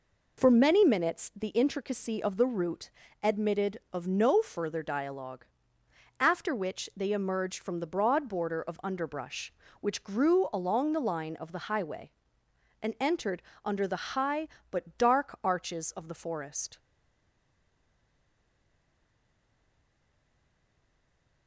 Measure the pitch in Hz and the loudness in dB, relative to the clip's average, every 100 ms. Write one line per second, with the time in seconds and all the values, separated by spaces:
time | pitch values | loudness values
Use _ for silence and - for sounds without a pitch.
0 | _ _ _ - 262 233 285 381 381 196 | _ _ _ 4 8 8 8 8 6 6
1 | 165 - - 196 214 226 285 285 - 247 | 0 -2 -6 -4 -2 2 2 0 -4 -2
2 | - 220 202 190 254 220 175 - - _ | -2 -2 -2 2 0 2 -2 -4 -12 _
3 | - _ 214 208 208 202 202 202 _ 180 | -20 _ 0 2 0 2 0 -4 _ -6
4 | 175 190 226 403 440 - 160 160 156 143 | 0 2 4 4 2 -4 -4 -4 -4 -4
5 | 139 139 131 131 _ _ _ _ _ _ | -4 -8 -12 -14 _ _ _ _ _ _
6 | _ _ 277 349 - 247 185 - - - | _ _ 2 2 -2 -2 -4 -6 -12 -4
7 | 196 208 190 185 185 - - 175 165 185 | -2 0 0 -2 -4 -6 -6 -6 -4 0
8 | 214 285 277 190 165 160 - 165 190 185 | 2 0 -2 -4 -2 -4 -6 -8 -6 -4
9 | 160 147 131 - - _ - - 208 - | -6 -6 -8 -10 -12 _ -20 -6 -6 -6
10 | - 202 302 359 370 196 180 220 302 311 | -6 0 4 4 2 -2 0 0 2 0
11 | 233 165 160 160 160 170 - 214 160 120 | -2 -2 -6 -8 -10 -10 -4 -4 -2 -8
12 | - _ _ _ _ _ _ _ 220 220 | -12 _ _ _ _ _ _ _ -8 -2
13 | 277 339 214 180 - - - 202 196 180 | -2 0 -2 -6 -10 -10 -4 -2 -2 -2
14 | - 262 269 294 320 - _ 180 165 _ | -4 -2 0 -2 -6 -14 _ -6 -6 _
15 | 240 269 - - 190 180 - 165 160 - | 4 4 0 -4 -2 -2 -4 -6 -6 -8
16 | 165 165 170 160 143 - - - _ _ | -12 -10 -6 -8 -8 -8 -10 -14 _ _
17 | _ _ _ _ _ _ _ _ _ _ | _ _ _ _ _ _ _ _ _ _
18 | _ _ _ _ _ _ _ _ _ _ | _ _ _ _ _ _ _ _ _ _
19 | _ _ _ _ _ _ _ _ _ _ | _ _ _ _ _ _ _ _ _ _
20 | _ _ _ _ _ _ _ _ _ _ | _ _ _ _ _ _ _ _ _ _
21 | _ _ _ _ | _ _ _ _